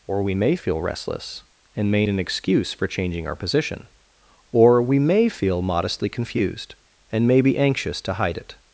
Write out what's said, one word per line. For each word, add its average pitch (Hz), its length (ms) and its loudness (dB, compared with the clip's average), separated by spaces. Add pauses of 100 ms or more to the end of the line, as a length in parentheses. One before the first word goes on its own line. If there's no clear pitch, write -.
Or 98 140 -2
we 98 140 -2
may 110 200 2
feel 82 260 -4
restless, - 600 -8 (320)
and 104 160 0
may 104 160 2
an 98 120 0
excuse 110 540 -2
for 98 140 -4
changing 87 380 -4
our 73 100 -6
position. 101 520 -4 (640)
Or 120 300 8
we 135 180 2
may 196 280 2
feel 92 340 0
modestly 92 460 -2
confused, - 680 -4 (360)
and 113 140 2
may 127 160 6
be 135 160 2
anxious 139 440 0
to 95 120 -6
hide 90 240 -2
it. - 180 -16 (180)